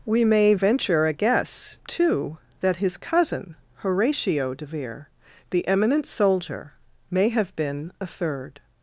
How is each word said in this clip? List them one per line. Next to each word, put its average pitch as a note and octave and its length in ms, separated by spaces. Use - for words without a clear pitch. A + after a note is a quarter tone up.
We A3+ 200
may G#3+ 300
venture F#3+ 540
a D#3 60
guess, - 640
too, D#3+ 500
that F#3 160
his F3+ 200
cousin, F3 600
Horatio F#3 800
de C#3+ 100
Vere, C#3 440
the F3+ 160
eminent A3 400
soldier, F#3 680
may F#3+ 180
have A3 280
been D3 340
a F#3 60
third. C#3+ 540